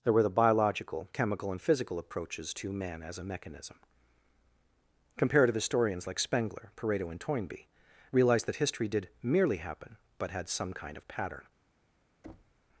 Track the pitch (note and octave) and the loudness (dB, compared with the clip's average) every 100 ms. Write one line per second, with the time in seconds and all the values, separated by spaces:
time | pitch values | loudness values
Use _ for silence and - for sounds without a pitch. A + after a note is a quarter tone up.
0 | - A2 G#2 G2+ A2+ A2 G#2+ G2 A2 D#2+ | 6 4 6 6 6 6 4 0 -6 -8
1 | - - A2 G2+ G2+ F#2 - C#3 B2 F2 | -6 -2 0 0 -4 -2 2 2 2 -6
2 | - - E2 - D#2+ - G2 G2 F#2 E2 | -6 -8 -6 -8 -10 -8 -6 -4 -6 -8
3 | D#2+ F#2 F#2 F2+ - C#2+ - - _ _ | -10 -10 -8 -10 -10 -14 -16 -20 _ _
4 | _ _ _ _ _ _ _ _ _ _ | _ _ _ _ _ _ _ _ _ _
5 | _ - C3+ C#3+ B2 A2 - B2+ A2+ F2+ | _ -2 2 6 6 4 0 2 2 0
6 | F#2 F#2 - B2 A2 F2 - - A2 G2+ | -6 -6 -2 0 -2 -6 -16 -6 -2 0
7 | F2 E2 - C#3 F2 - _ _ _ _ | -2 -6 -4 -4 -4 -10 _ _ _ _
8 | _ C3 B2 A#2 - - C#3+ - A2 G#2 | _ 4 6 6 2 -2 -2 -2 -2 -2
9 | F#2 _ A#2+ E3+ F3+ F2+ E2+ D2+ - A2 | -4 _ 0 2 2 0 -4 -10 -14 -20
10 | _ _ F#2 F#2 E2+ - F2+ F#2 D2+ D#2 | _ _ -6 -6 -6 -6 -6 -8 -10 -12
11 | - - F#2 C#2 - _ _ _ _ _ | -10 -6 -6 -8 -16 _ _ _ _ _
12 | _ _ - - _ _ _ _ | _ _ -20 -20 _ _ _ _